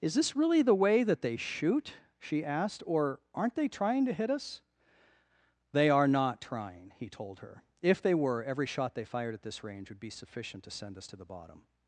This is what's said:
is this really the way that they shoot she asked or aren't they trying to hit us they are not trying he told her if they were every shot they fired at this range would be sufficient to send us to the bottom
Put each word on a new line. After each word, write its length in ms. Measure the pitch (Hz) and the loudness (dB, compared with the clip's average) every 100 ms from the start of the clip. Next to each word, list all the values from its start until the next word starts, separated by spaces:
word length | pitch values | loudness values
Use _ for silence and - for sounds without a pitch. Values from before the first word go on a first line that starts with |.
is 140 | 160 | 0
this 200 | 240 330 | 0 0
really 260 | 269 320 330 | 0 4 4
the 120 | 247 | 6
way 280 | 190 196 220 | 6 6 4
that 180 | 220 165 | 4 0
they 160 | 123 113 | 0 -4
shoot 560 | - - 156 277 - - _ _ | -6 -2 2 2 -2 -18 _ _
she 240 | - 151 | -4 -4
asked 380 | 151 147 202 - | -2 -2 -2 -6
or 340 | - 160 147 131 _ | -2 0 0 -2 _
aren't 220 | - 226 | -2 -2
they 120 | - 294 | 0 -4
trying 380 | - 202 262 | 0 0 2
to 80 | 254 | 2
hit 160 | 196 220 | 0 -2
us 320 | 277 - - _ _ _ _ _ _ _ _ _ _ _ | -2 -4 -16 _ _ _ _ _ _ _ _ _ _ _
they 180 | 143 147 | 2 6
are 180 | 143 143 | 6 6
not 340 | 139 135 113 | 4 2 -2
trying 500 | - 117 101 87 92 - | -8 -8 -8 -12 -20 -12
he 120 | 117 | -12
told 300 | - 101 95 | -10 -12 -12
her 240 | 107 - _ _ | -16 -18 _ _
if 200 | 175 185 | 2 4
they 120 | 196 | 4
were 300 | 170 139 117 | 2 2 0
every 220 | 120 135 | -2 -2
shot 300 | 135 - 127 | -2 -2 -4
they 100 | - | -4
fired 280 | 110 123 117 | -6 -4 -4
at 100 | 110 | -6
this 200 | 113 - | -10 -10
range 260 | 107 101 98 | -10 -10 -12
would 100 | 101 | -12
be 100 | 110 | -14
sufficient 540 | - - 120 113 98 | -14 -12 -12 -10 -12
to 60 | 95 | -12
send 260 | - 101 95 | -12 -12 -12
us 100 | - | -16
to 100 | 95 | -16
the 80 | |
bottom 420 | 87 90 80 80 _ _ | -14 -14 -16 -20 _ _